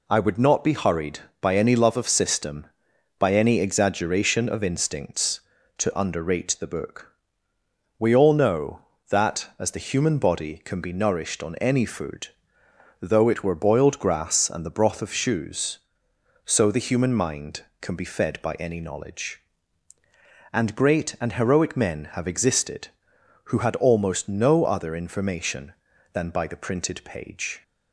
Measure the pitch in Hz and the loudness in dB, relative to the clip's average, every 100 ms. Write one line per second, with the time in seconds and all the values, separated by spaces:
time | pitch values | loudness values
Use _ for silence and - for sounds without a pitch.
0 | _ 107 104 95 135 - 156 143 104 82 | _ 2 2 2 4 4 2 2 2 0
1 | 76 - - _ 98 95 113 120 113 123 | -4 -10 -20 _ 0 4 4 6 4 2
2 | - - 92 - 76 73 - _ _ _ | -2 0 0 -2 -6 -10 -14 _ _ _
3 | _ _ 95 101 113 113 95 - 98 - | _ _ 2 4 4 2 0 2 2 0
4 | 85 92 104 - 120 110 98 85 - 76 | -2 0 0 0 -2 -2 -2 -2 -6 -6
5 | - - - - _ _ _ - - - | -10 -4 -4 -6 _ _ _ -4 -4 -2
6 | 98 85 82 87 - - 78 82 - - | -2 -2 -2 -2 -2 -8 -6 -8 -8 -14
7 | - _ _ _ _ _ _ _ _ _ | -20 _ _ _ _ _ _ _ _ _
8 | 113 123 151 151 127 82 71 - _ _ | 4 6 6 6 2 0 -6 -10 _ _
9 | _ 101 104 - - _ 95 98 - 135 | _ 0 0 -2 -12 _ -8 -6 -4 0
10 | 156 147 98 85 78 78 - 92 87 90 | 2 2 2 2 -6 -10 -8 -8 -6 -2
11 | 107 87 78 - 80 85 120 139 104 - | 0 -2 -6 -8 -10 -4 0 0 0 -4
12 | 71 - - _ _ _ _ _ _ _ | -10 -10 -16 _ _ _ _ _ _ _
13 | 90 110 113 107 98 85 101 113 139 - | 2 4 4 2 -2 2 4 6 4 4
14 | 98 80 80 - - 85 82 - 107 - | 0 0 0 -2 -2 -4 -8 2 2 0
15 | 110 - - 95 69 - - - _ _ | -8 -4 -2 -2 -6 -8 -8 -8 _ _
16 | _ _ _ _ - - 107 120 - 123 | _ _ _ _ -2 2 2 2 0 0
17 | 127 117 85 73 73 - - _ - 87 | 2 0 -2 -4 -12 -14 -18 _ -10 -8
18 | 90 - 85 - - - 85 85 80 71 | -8 -2 -2 -2 -8 -6 -8 -8 -10 -12
19 | - 85 - - _ _ _ _ _ _ | -12 -12 -12 -12 _ _ _ _ _ _
20 | _ _ _ - - 110 113 - 135 156 | _ _ _ -20 -4 -2 -2 2 2 2
21 | - - 120 120 117 147 160 - 98 76 | -2 -6 -6 0 4 4 4 0 0 -2
22 | 73 - 87 85 127 - - - - _ | -8 -6 -6 0 2 2 -4 -10 -14 _
23 | _ _ _ _ - 113 113 - 131 113 | _ _ _ _ -4 0 0 2 4 4
24 | 101 90 - 101 127 165 - 95 82 82 | 2 -2 -4 0 4 4 2 -2 -4 -6
25 | 87 - 98 85 - - 71 _ _ _ | -6 -4 -4 -4 -6 -8 -14 _ _ _
26 | _ 90 87 87 82 - - 90 - 87 | _ -6 -4 -4 -4 -8 -6 -6 -4 -8
27 | - - - - - - _ _ _ | -12 -14 -14 -10 -10 -10 _ _ _